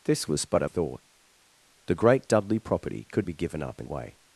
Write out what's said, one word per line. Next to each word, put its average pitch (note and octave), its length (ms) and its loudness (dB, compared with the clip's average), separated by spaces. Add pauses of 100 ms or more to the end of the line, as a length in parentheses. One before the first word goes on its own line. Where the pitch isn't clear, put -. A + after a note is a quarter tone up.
This - 220 0
was D2 180 0
but E2 180 2
a D2 60 -4
thought; C#2+ 380 -4 (840)
the G2 80 0
great A#2 340 4
Dudley G#2+ 320 2
property - 520 -4
could G2+ 140 0
be E2+ 80 -6
given D#2 280 -6
up B1+ 200 -8
in A#1+ 100 -12
way. B1 280 -10 (200)